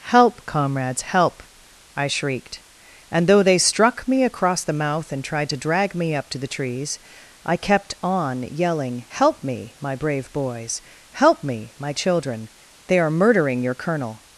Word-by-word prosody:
'Help, 245 -3 +5
comrades, 135 -4 -2
help!' - - +1 0.5
I 140 0 0
shrieked, 135 -3 -3 0.5
and 170 +1 +2
though 200 +1 +8
they 190 -2 +6
struck 225 +9 +4
me 260 0 +3
across 185 -7 +1
the 160 - -3
mouth 150 +2 -3
and 135 -2 -6
tried 150 0 -2
to 150 - -2
drag 175 +8 0
me 165 -3 -2
up 135 - -5
to 140 - -6
the 140 - -6
trees, 135 +2 -5 0.5
I 170 +1 +1
kept 200 +2 +1
on 170 -9 -1
yelling, 135 -4 -3
'Help 290 +3 +2
me, 115 -5 -8
my 140 -1 -5
brave 135 -2 -4
boys! 120 -6 -5 0.3
Help 305 - +4
me, 115 -4 -7
my 145 +1 -6
children! 140 -8 -2 0.4
They 185 - +5
are 165 -3 +3
murdering 160 - +3
your 125 0 -2
colonel!' 125 -11 -5
150 Hz, 165 wpm, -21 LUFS, 130-180 Hz, 0.5 s, though